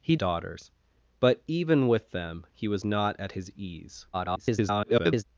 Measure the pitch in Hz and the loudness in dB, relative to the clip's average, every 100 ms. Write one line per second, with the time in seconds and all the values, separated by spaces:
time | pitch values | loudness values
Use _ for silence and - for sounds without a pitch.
0 | - 160 92 85 87 85 - _ _ _ | 2 0 2 -2 -6 -14 -18 _ _ _
1 | _ _ 123 123 - 165 160 151 127 113 | _ _ 2 2 -2 -4 2 4 6 2
2 | _ 92 85 85 - _ 110 101 104 104 | _ -8 -8 -12 -16 _ -4 -2 -2 0
3 | 104 - 98 - 92 - 98 82 - - | 0 -2 -10 -10 -12 -12 -12 -12 -16 -20
4 | - 92 90 92 - 110 101 104 104 90 | -8 -6 -4 -2 0 0 2 0 2 2
5 | 82 113 101 | 4 0 -4